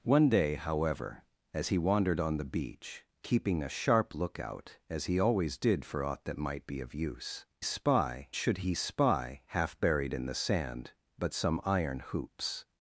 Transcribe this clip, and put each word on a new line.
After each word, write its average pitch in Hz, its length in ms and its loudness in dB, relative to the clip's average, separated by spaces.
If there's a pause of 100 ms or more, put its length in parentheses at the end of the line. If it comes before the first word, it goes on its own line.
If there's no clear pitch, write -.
One 143 260 6
day, 80 260 4
however, 76 640 -2 (320)
as 78 140 -2
he 95 100 2
wandered 90 420 2
on 80 180 0
the 73 160 -6
beach, - 520 -8 (160)
keeping 95 400 0
a 69 80 -2
sharp - 460 2
lookout 57 640 -6 (100)
as 80 160 -4
he 90 140 2
always 95 400 2
did 95 260 2
for 71 180 -4
aught 69 220 -4
that 71 140 -4
might 71 260 -4
be 69 160 -6
of 62 140 -10
use, 73 500 -6 (160)
spy 69 720 0
should 98 240 0
he 92 160 0
spy, 69 720 0
half - 340 -2
buried 73 320 2
in 64 140 -4
the 65 80 -4
sand, 62 560 -2 (260)
but 82 160 -2
some 82 320 0
iron 82 340 0
hoops. - 680 -8 (180)